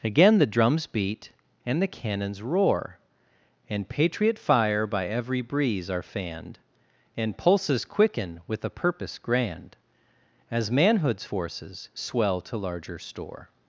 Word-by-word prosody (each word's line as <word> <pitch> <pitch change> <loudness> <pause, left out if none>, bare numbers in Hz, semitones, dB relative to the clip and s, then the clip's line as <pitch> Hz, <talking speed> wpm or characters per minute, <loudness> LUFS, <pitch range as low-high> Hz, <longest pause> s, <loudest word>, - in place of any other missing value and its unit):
Again 180 - +7
the - - +6
drum's 115 +9 +3
beat 105 -1 -4 0.3
and 130 +8 0
the 195 - +3
cannon's 100 - -5
roar, 180 - +1 0.7
And 105 -2 -3
patriot 210 - +1
fire 110 -2 +3
by 100 -4 -2
every 125 +4 -2
breeze 120 -8 -1
are 90 -1 -2
fanned, 85 -5 -8 0.6
And 110 -2 -2
pulses 180 - +3
quicken 105 - +1
with 110 -1 -5
a - - -2
purpose 175 0 -3
grand, 120 -7 -2 0.8
As 115 -2 -1
manhood's 155 - +3
forces 90 -5 -7
swell 100 -6 0
to 115 +7 -7
larger 90 -6 -6
store. - - -12
115 Hz, 130 wpm, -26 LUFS, 100-150 Hz, 0.8 s, Again